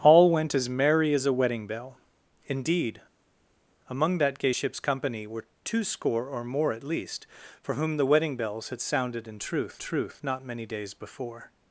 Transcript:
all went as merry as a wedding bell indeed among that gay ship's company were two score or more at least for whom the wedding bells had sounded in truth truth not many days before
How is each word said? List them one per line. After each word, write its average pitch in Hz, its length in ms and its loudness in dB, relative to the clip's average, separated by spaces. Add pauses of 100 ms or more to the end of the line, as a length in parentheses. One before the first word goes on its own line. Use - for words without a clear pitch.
all 170 280 10
went 156 240 0
as 127 120 2
merry 147 460 2
as 135 140 0
a 135 60 2
wedding 120 340 0
bell 120 320 -10 (460)
indeed 135 560 -2 (880)
among 156 280 0
that 139 220 0
gay 135 120 2
ship's 127 320 -2
company 127 460 -2
were 113 180 -8 (200)
two 220 200 -2
score 120 400 -2
or 127 200 -8
more 135 280 0
at 113 100 -6
least 135 440 -6 (340)
for 127 140 -4
whom 156 240 -2
the 135 80 2
wedding 151 300 4
bells 110 340 -6
had 120 100 -8
sounded 120 480 -4
in 107 100 -14
truth 131 420 -4
truth - 440 -4
not 131 240 -6
many 120 180 -8
days 107 300 -8
before 117 580 -12 (180)